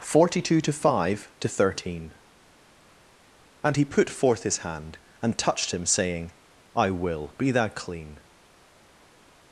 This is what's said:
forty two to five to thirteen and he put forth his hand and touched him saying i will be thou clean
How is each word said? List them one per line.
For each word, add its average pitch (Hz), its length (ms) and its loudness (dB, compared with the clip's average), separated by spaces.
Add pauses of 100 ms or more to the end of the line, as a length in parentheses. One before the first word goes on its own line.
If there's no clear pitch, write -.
forty 170 380 4
two 160 220 2
to 147 120 -2
five 104 580 0 (100)
to - 60 -2
thirteen 87 680 -2 (1500)
and 147 140 2
he 143 80 4
put - 240 2
forth 123 320 2
his - 160 -2
hand 80 400 -10 (240)
and 117 160 0
touched - 380 -2
him 87 100 -6
saying 87 480 -2 (420)
i 110 140 4
will 85 480 -4
be 135 140 0
thou 120 160 2
clean 80 540 -12 (1300)